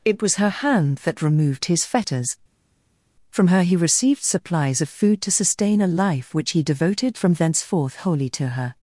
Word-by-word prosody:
It 215 -1 +1
was 205 -4 +2
her 205 +1 +1
hand 195 - 0
that 165 - -4
removed 150 -3 +1
his 170 -3 +1
fetters, 135 - -2 0.9
from 185 - +2
her 190 +1 +4
he 180 +1 +2
received 255 - +3
supplies 155 -8 -1
of 155 - -2
food 210 +4 +1
to 195 - -4
sustain 205 +2 +2
a - - +2
life 170 -7 -1
which 155 +2 -2
he 165 -3 +1
devoted 185 - -1
from 185 -4 +1
thenceforth 160 -3 -1
wholly 145 -9 -3
to 140 -2 -4
her. 125 0 -6
170 Hz, 180 wpm, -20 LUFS, 150-200 Hz, 0.9 s, her